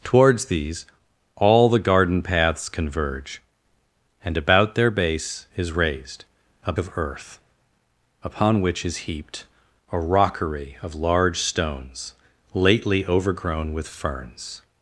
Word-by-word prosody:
Towards 130 -2 +6
these 80 -1 -5 0.5
all 115 +4 +6
the 120 0 +4
garden 95 -2 +3
paths 80 -3 0
converge, 70 -4 -6 0.8
and 85 -1 -5
about 95 +7 +4
their 120 0 +3
base 80 -6 -3
is 85 -2 -4
raised 75 -6 -3 0.4
a - - -3
of - - -4
earth, - - -7 0.8
upon 105 0 +1
which 90 -1 -2
is 85 -2 -4
heaped 75 -2 -10 0.5
a 90 - -2
rockery 80 -6 0
of 85 -5 -10
large 85 +2 +1
stones 65 -7 -4 0.4
lately 95 0 +3
overgrown 90 -4 -2
with 80 0 -7
ferns. 65 -2 -9
85 Hz, 115 wpm, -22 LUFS, 80-95 Hz, 0.8 s, Towards